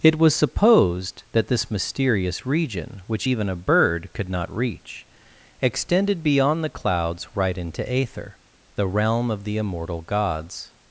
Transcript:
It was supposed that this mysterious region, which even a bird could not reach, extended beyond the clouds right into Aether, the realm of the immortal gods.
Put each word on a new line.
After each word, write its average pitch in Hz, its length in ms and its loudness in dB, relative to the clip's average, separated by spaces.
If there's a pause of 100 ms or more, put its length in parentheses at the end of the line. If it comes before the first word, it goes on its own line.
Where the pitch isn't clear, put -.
It 156 140 6
was 160 160 6
supposed 113 880 2 (100)
that 113 160 2
this 123 200 -2
mysterious 107 760 -2
region, 127 640 -4
which 113 200 -2
even 113 240 0
a 92 60 -2
bird 90 580 2
could 95 160 -4
not 87 260 -2
reach, 107 520 -6 (560)
extended 180 600 0
beyond 147 400 2
the 151 60 -2
clouds 87 640 -2
right 92 220 0
into 90 340 -6
Aether, 123 460 -4 (380)
the 101 120 0
realm 110 440 0
of 101 140 -6
the 107 120 -2
immortal 85 460 -4
gods. 85 680 -4 (200)